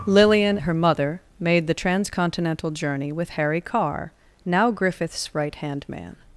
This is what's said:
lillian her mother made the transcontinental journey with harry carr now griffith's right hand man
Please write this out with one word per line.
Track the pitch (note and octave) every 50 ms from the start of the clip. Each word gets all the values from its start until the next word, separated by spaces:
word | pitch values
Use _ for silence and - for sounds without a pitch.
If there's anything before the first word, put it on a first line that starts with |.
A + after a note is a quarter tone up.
| -
lillian | G#3 G3 G3+ G#3 G#3 G#3+ G#3 G#3 G3+ G3+ G3+
her | C#3+ E3+ E3
mother | E3 E3+ E3 D3+ - C#3+ C#3+ E3 F#3 _ _ _ _
made | F3 E3+ F3 F3 D#3+
the | D#3 D#3+
transcontinental | - - F#3 F3+ G3 G3+ - - - F3 E3+ - - F3 E3 D#3+ - - D#3+
journey | D#3 D3+ D#3 D3 C#3 C#3 C#3 C#3+
with | D3+ E3 F3 -
harry | - - D3+ D3 D#3 E3+
carr | - - - A#3 F#3 D3 - - - E3 _ _ _ _ _ _ _
now | F#3 F3 F#3 A3 B3
griffith's | G#3+ - F#3+ F#3 E3+ - E3+ D#3+ - - - - -
right | D#3 D3 D3 -
hand | - - D3 C#3+ C#3+ - -
man | C3+ - E2+ F2 D#3 _ - - -